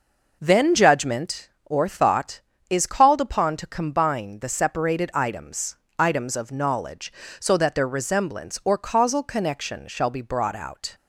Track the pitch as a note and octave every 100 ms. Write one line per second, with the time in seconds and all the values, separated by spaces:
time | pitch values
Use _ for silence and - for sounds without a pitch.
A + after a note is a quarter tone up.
0 | _ _ _ _ D3+ G3 D4+ D#4 F3 D3
1 | C#3 A#2+ - - - _ _ D3 F3+ -
2 | A#2 G#2 - - _ _ _ F3+ - -
3 | C4+ D4 C4+ - D#3+ D#3 - - D#3+ D3
4 | D#3+ C3+ G2+ G#2 B2 - D#3 D#3+ D#3+ E3
5 | F3 D3 B2 G2+ D2 - - - _ -
6 | E3+ C#3+ B2 B2+ A#2 C3+ C#3+ A#2+ D2 -
7 | - - - - - F#3 D#3 - C3 C3+
8 | B2+ G3 F#3 G2+ E2+ - F#3+ G3 - A3+
9 | A#3+ C#4+ C4+ A3+ E3+ C#3 - F#2+ C#2 -
10 | B2 C3 A#2 B2+ A2 G#2 C#2+ - - -